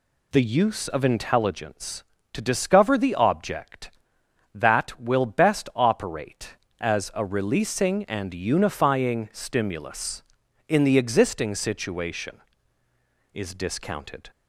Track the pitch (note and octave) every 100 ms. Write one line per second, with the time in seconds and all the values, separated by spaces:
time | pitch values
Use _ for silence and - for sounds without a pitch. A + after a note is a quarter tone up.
0 | _ _ _ C#3+ A#2 B2+ G#3+ - - C#3
1 | C3 A2+ - B2 G#2 F2+ D2+ - - -
2 | _ _ _ - A#2 B2+ - F#3+ G#3 C4+
3 | C4 - A2+ E2 - D#2+ - - - _
4 | _ _ _ _ _ G2+ A#2 A2+ - -
5 | A#2+ C3 B2 G2 F#3 G#3 - - A#2+ A2
6 | G2 D#2 B1 _ - - _ _ A2+ G#2+
7 | - A2 G2+ G2+ G2 D3+ A3 - F#3 G3+
8 | G3+ G#2 G2 F2 F#2+ D#3+ G#3 - D3 C3+
9 | B2+ A#2 G#2+ - - B2+ G#2+ E2 C2+ -
10 | - - _ _ _ _ _ D#3 C#3 C3+
11 | A#2+ C3+ A#3+ - A2 G2+ A2 G#2 - F2
12 | E2+ - - - _ _ _ _ _ _
13 | _ _ _ - F2+ F#2 F2+ - - D2+
14 | - - - _